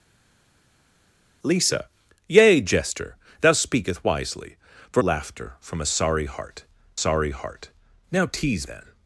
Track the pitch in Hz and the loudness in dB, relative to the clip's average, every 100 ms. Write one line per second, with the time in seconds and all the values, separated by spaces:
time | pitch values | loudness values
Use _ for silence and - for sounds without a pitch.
0 | _ _ _ _ _ _ _ _ _ _ | _ _ _ _ _ _ _ _ _ _
1 | _ _ _ _ 135 180 - - - _ | _ _ _ _ -2 0 0 -2 -8 _
2 | _ _ - 185 220 165 95 87 - - | _ _ 6 8 8 6 2 0 -2 -8
3 | - - - - 160 156 - 120 90 87 | -10 -14 -20 2 2 2 0 -2 -2 -4
4 | 107 73 65 - - - _ - - - | -2 -2 -4 -10 -16 -20 _ -20 -2 0
5 | 95 76 - - 57 - - 82 76 - | 2 -2 -6 -14 -16 -16 -10 -6 -4 -2
6 | 80 78 73 - - - - _ _ - | 0 0 -4 -8 -14 -16 -20 _ _ -6
7 | - 78 76 69 - - - _ _ _ | -2 0 -2 -4 -12 -14 -20 _ _ _
8 | _ 180 165 - 151 95 71 53 - _ | _ -2 -2 -2 -2 -2 -6 -14 -20 _